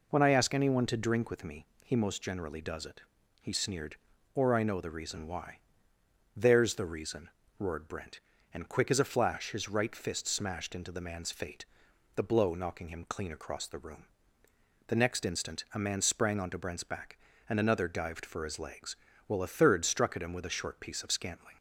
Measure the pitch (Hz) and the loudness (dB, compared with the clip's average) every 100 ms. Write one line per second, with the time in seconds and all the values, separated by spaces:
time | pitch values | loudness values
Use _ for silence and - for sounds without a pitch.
0 | _ 147 143 135 117 139 139 127 120 117 | _ 4 6 6 4 2 2 2 2 0
1 | 113 113 113 90 87 76 - _ - 123 | 2 0 0 -6 -8 -12 -16 _ 0 2
2 | 101 - - 90 78 78 80 80 76 - | 2 -2 -6 -6 -6 -8 -6 -8 -10 -14
3 | - _ _ _ - 98 - 90 76 - | -20 _ _ _ -6 -4 -4 -4 -8 -10
4 | _ _ _ 143 127 117 110 95 85 80 | _ _ _ 2 4 4 2 0 -4 -6
5 | 80 85 78 87 - - _ _ _ _ | -8 -8 -8 -8 -8 -18 _ _ _ _
6 | _ _ _ - 120 120 113 - 90 80 | _ _ _ 4 8 8 6 0 -4 -6
7 | 78 78 85 _ _ _ 98 78 80 80 | -8 -10 -14 _ _ _ -2 -2 -6 -12
8 | - - _ _ _ 82 82 - 120 131 | -10 -20 _ _ _ -12 -2 0 4 4
9 | 135 127 101 82 - 110 101 104 107 - | 4 4 2 2 -6 -6 -2 -2 -2 -4
10 | - 92 - - 101 85 - 92 87 87 | -6 -4 -4 -2 -2 -4 -8 -8 -8 -8
11 | 87 85 82 - 80 - - _ _ _ | -8 -8 -8 -6 -8 -10 -18 _ _ _
12 | _ - 101 117 98 87 90 - 85 82 | _ -6 2 4 4 0 -6 -6 -12 -12
13 | 82 - 92 76 - 76 - 76 78 76 | -10 -8 -6 -8 -8 -8 -6 -10 -12 -16
14 | - _ _ _ _ _ _ _ - 113 | -20 _ _ _ _ _ _ _ -2 4
15 | 123 - 101 85 - 80 - 107 101 98 | 4 2 -2 -4 -6 -8 -8 -2 -2 2
16 | - - 110 104 90 87 92 87 - 82 | 0 2 2 2 -2 -4 -6 -8 -8 -8
17 | - - - _ - 107 107 110 87 87 | -8 -20 -20 _ -2 2 4 4 0 -2
18 | 82 82 - 87 78 - 73 - - - | -4 -6 -10 -8 -6 -6 -8 -10 -14 -14
19 | _ - - 101 90 - 160 92 - - | _ -20 -4 -2 -2 6 6 8 2 2
20 | 117 98 85 90 87 - 80 - - - | 0 0 -6 -6 -4 -4 -6 -8 -10 -10
21 | - - 95 82 - - | -4 -4 -4 -10 -18 -20